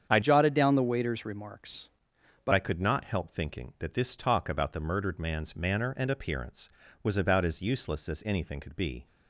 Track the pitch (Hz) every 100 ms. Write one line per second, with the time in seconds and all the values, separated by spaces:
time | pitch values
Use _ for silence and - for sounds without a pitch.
0 | _ 110 117 147 151 143 139 139 123 120
1 | 120 113 110 101 104 98 - - - _
2 | _ _ _ _ - 95 - 85 98 135
3 | - 98 85 - 76 - 64 _ 82 -
4 | 123 - 127 110 - 76 71 80 78 95
5 | 98 85 82 78 78 - 87 104 127 -
6 | 131 135 - 69 60 - - _ - _
7 | 113 98 92 95 87 78 95 131 - 76
8 | - 78 107 98 73 71 - 71 82 62
9 | - _